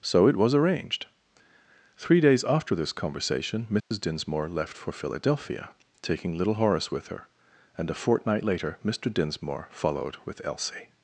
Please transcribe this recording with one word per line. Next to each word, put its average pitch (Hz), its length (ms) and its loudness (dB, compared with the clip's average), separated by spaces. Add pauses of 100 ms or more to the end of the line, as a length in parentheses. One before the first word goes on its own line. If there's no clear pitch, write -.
So 95 260 6
it 139 80 6
was 113 200 2
arranged; 156 500 0 (920)
three 170 240 4
days 135 240 6
after 147 300 2
this 80 180 -2
conversation 76 760 -4
Missus 104 300 0
Dinsmore 78 500 -2
left 80 280 -4
for - 160 -8
Philadelphia, - 760 -4 (300)
taking 82 380 -4
little 104 160 2
Horace 107 340 2
with - 200 -6
her, - 180 -12 (500)
and 82 140 -4
a 80 40 -4
fortnight 110 520 0
later 87 400 -2
Mister 110 260 -2
Dinsmore 76 640 -4
followed 71 540 -2
with - 200 -12
Elsie. - 440 -8 (140)